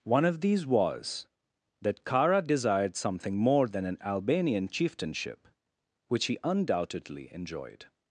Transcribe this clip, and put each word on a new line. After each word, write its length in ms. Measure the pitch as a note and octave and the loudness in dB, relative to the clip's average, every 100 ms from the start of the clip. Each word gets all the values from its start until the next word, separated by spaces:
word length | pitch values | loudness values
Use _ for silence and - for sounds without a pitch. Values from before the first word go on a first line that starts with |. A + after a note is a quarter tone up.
One 220 | - B2+ | 4 4
of 160 | E3+ E3 | 4 2
these 240 | G3 G3+ | 0 0
was 600 | C#3 A#2+ F2 B1 - - - _ _ _ _ _ | 2 4 4 0 -8 -12 -14 _ _ _ _ _
that 240 | G#2 G2+ | -4 -4
Kara 360 | - B2+ D#3 G3 | -2 2 4 2
desired 540 | D#3 D3 A#2+ G2 G2+ | 2 0 2 2 0
something 420 | - A2 F#2 G2+ G2 | -2 -4 -4 -4 0
more 300 | A#2 C#3+ B2 | 4 4 2
than 180 | G2+ | 0
an 120 | F#2 F#2 | -4 -4
Albanian 640 | G2+ G2 G2 E3+ E3+ G#2 F#2+ | -4 -2 0 0 2 0 -2
chieftainship, 800 | - E3 - D#2+ D2+ - A#1 _ _ _ _ _ _ _ | -2 -4 -2 -8 -6 -8 -12 _ _ _ _ _ _ _
which 180 | A#2 | -2
he 120 | - A#2 | -2 -2
undoubtedly 880 | E3 G3 D#3 F2+ E2+ F2+ - C#2+ C2 | 0 0 2 0 -2 -8 -8 -14 -12
enjoyed. 540 | F2 E2+ D#2+ B1 G#1 - _ _ | -12 -8 -8 -10 -16 -20 _ _